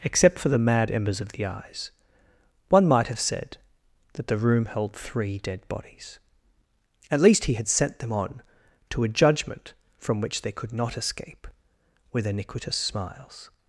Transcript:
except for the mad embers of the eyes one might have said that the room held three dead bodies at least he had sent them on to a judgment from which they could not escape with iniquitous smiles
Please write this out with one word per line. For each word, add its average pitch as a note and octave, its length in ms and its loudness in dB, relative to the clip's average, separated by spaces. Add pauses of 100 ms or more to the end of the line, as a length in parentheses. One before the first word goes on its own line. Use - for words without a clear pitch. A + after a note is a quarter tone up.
except - 360 4
for D#3 100 0
the C3+ 100 4
mad A2+ 320 2
embers G#2 300 -2
of G2+ 140 -10
the G#2 120 -6
eyes - 460 -12 (760)
one F#3+ 180 6
might A#2+ 200 4
have A2+ 120 -8
said - 380 -6 (560)
that - 140 -8
the G#2+ 100 2
room A#2 280 4
held G#2 280 -4
three G2+ 440 -6
dead F#2+ 300 -8
bodies - 520 -10 (920)
at C#3+ 80 0
least G3+ 260 6
he C3 80 2
had G#2+ 140 -4
sent - 320 -2
them A2+ 120 -6
on G#2 300 -4 (500)
to A#2 120 -2
a A2+ 60 0
judgment D3+ 640 2 (240)
from G#2+ 240 -2
which - 200 -4
they G#2+ 100 -6
could A2+ 200 -8
not A#2 240 -4
escape - 520 -10 (640)
with A2+ 120 -2
iniquitous - 520 -6
smiles - 720 -8 (180)